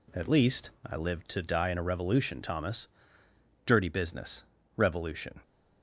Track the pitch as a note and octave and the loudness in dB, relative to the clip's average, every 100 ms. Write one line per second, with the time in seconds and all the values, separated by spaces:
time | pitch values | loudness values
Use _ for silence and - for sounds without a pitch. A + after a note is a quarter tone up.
0 | - F2+ F2 D#3 B2 - - _ - D#2+ | -8 -8 2 4 6 2 -4 _ -10 -4
1 | E2+ G2+ - G2 E2+ E2 F#2 F2+ F2 D#2+ | -2 -4 -4 -6 0 0 0 0 -2 -2
2 | F2+ B2+ - B1+ - E2 D#2+ A#2 - _ | 2 2 2 -6 -6 -4 -4 -4 -8 _
3 | _ _ _ _ _ _ - A2+ - G2+ | _ _ _ _ _ _ 4 4 4 -2
4 | E2+ - - - _ _ _ - G2+ E2+ | -4 -6 -6 -6 _ _ _ 0 2 2
5 | E2 D#2 - - _ _ _ _ | -6 -6 -10 -14 _ _ _ _